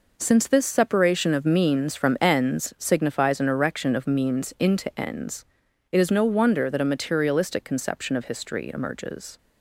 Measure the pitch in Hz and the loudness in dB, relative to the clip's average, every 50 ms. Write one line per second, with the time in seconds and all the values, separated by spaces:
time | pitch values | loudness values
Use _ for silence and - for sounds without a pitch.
0 | _ _ _ _ - - 233 226 - - 269 277 262 - - - 226 - - 196 | _ _ _ _ 2 4 4 4 4 4 2 2 2 2 0 0 2 2 4 4
1 | 180 175 180 - - 170 156 139 143 156 160 185 185 151 143 135 139 151 - - | 4 4 4 2 0 0 0 2 2 2 4 4 4 4 2 2 0 -4 -4 0
2 | - 135 131 - - 180 160 135 127 131 147 156 - - - _ - - 180 160 | 0 0 2 4 2 2 4 4 2 0 -2 -4 -6 -10 -12 _ 0 0 2 2
3 | 151 147 - - 135 139 139 - 139 135 135 135 143 160 - - - 135 123 135 | 2 -2 0 0 0 0 0 0 0 0 0 0 0 -2 -2 -2 -2 -2 -2 0
4 | - 143 139 139 131 131 127 131 135 - - _ 170 185 196 190 - - _ - | 0 0 0 0 0 0 -2 -4 -4 -8 -4 _ 0 0 0 0 -4 -8 _ -6
5 | - - - - - - - - - _ _ _ _ _ _ _ _ _ - 185 | -8 -8 -8 -8 -10 -10 -10 -12 -16 _ _ _ _ _ _ _ _ _ 0 0
6 | 185 170 196 202 214 226 208 208 226 240 214 147 131 131 139 139 143 139 143 135 | 2 2 2 0 2 0 2 2 2 2 2 0 -2 -2 -2 -2 0 0 -2 -4
7 | - - 170 156 151 147 139 156 185 - - - _ - 135 131 - - - _ | -4 -4 -2 0 0 0 0 0 -2 -2 -6 -8 _ -4 -6 -4 -4 -6 -8 _
8 | - - 135 123 117 - 117 - - - - 98 60 65 - - - 73 - - | -6 -4 -4 -4 -4 -6 -10 -10 -10 -8 -8 -8 -8 -8 -8 -8 -8 -8 -8 -10
9 | - - - - - - - _ _ _ _ _ | -10 -12 -12 -12 -14 -18 -20 _ _ _ _ _